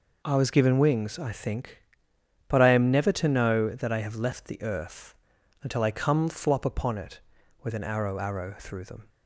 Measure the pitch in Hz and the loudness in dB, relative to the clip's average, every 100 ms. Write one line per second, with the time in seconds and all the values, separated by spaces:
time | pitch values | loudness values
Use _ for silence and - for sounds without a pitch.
0 | _ _ - 139 131 147 131 131 151 117 | _ _ -2 0 4 4 4 6 4 2
1 | 107 - 135 - 117 110 - - _ _ | -4 -6 -8 -6 -6 -6 -10 -20 _ _
2 | _ _ _ _ _ 135 127 123 123 135 | _ _ _ _ _ 6 6 6 6 4
3 | 147 185 160 131 117 113 110 127 120 113 | 2 0 0 2 2 2 0 -2 -4 -4
4 | 107 110 120 - - - 110 92 78 - | -4 -4 -4 -6 -14 -8 -4 -4 -6 -14
5 | - _ _ _ _ _ 123 123 110 107 | -20 _ _ _ _ _ -8 -2 -2 -2
6 | - 151 160 - - 135 135 - 127 104 | 0 2 0 -2 -2 0 -2 -2 -4 -4
7 | 80 - _ _ _ _ 117 107 101 107 | -8 -16 _ _ _ _ -8 -6 -4 -4
8 | 104 95 101 98 92 98 - 95 92 - | -4 -4 -6 -6 -8 -12 -12 -12 -12 -16
9 | - _ | -18 _